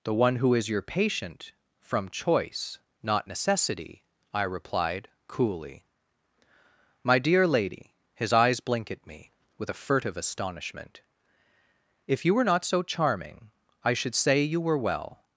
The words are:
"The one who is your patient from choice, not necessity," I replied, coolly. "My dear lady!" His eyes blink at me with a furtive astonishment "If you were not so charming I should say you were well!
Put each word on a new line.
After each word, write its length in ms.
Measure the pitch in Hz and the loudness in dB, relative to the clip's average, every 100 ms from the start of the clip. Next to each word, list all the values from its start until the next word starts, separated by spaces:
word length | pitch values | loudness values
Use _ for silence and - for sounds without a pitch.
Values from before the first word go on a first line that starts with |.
"The 100 | - | -2
one 240 | 107 123 123 | 2 2 4
who 160 | 127 | 2
is 120 | 120 107 | 2 0
your 120 | 104 | -4
patient 680 | - 180 214 - 92 76 - _ _ _ | -4 -2 -2 -4 -8 -14 -20 _ _ _
from 300 | _ 113 95 | _ -4 -4
choice, 720 | - - 151 - - - - _ _ | -4 2 2 0 -8 -12 -14 _ _
not 240 | 107 107 - | -2 -2 -2
necessity," 760 | 98 - 196 - - 80 - _ _ _ | -4 0 0 0 -6 -10 -18 _ _ _
I 100 | 104 | -4
replied, 680 | 98 92 - 98 85 92 - _ - | -4 -4 -4 -2 -2 -4 -10 _ -12
coolly. 560 | - 117 87 71 67 _ _ _ _ _ _ _ _ _ _ _ _ | 0 0 0 -10 -16 _ _ _ _ _ _ _ _ _ _ _ _
"My 160 | 123 127 | 2 4
dear 260 | 139 185 185 | 6 4 4
lady!" 440 | 131 95 - - _ _ | 2 0 -6 -18 _ _
His 160 | _ 110 | _ 4
eyes 260 | 113 120 123 | 6 6 2
blink 300 | - 120 110 | -2 -4 -4
at 140 | 98 | -10
me 260 | - - - _ _ _ | -12 -20 -20 _ _ _
with 140 | 107 | -8
a 40 | |
furtive 420 | - - 139 120 87 | -8 0 0 0 -6
astonishment 840 | - - 98 85 - - - - _ _ _ _ _ _ _ _ _ _ - | -8 -6 -6 -6 -12 -12 -16 -20 _ _ _ _ _ _ _ _ _ _ -2
"If 180 | 131 | 0
you 100 | 165 | 4
were 100 | 214 | 4
not 200 | 233 180 | 4 2
so 180 | - 180 | 0 -2
charming 680 | 170 - 151 101 76 - 110 _ _ _ | -2 0 0 0 -6 -16 -20 _ _ _
I 100 | 123 | -2
should 200 | 120 131 | 0 -2
say 280 | - 151 139 | 0 2 2
you 180 | 147 170 | 2 0
were 180 | 165 151 | 0 0
well! 460 | 107 78 78 - _ | 0 -2 -6 -16 _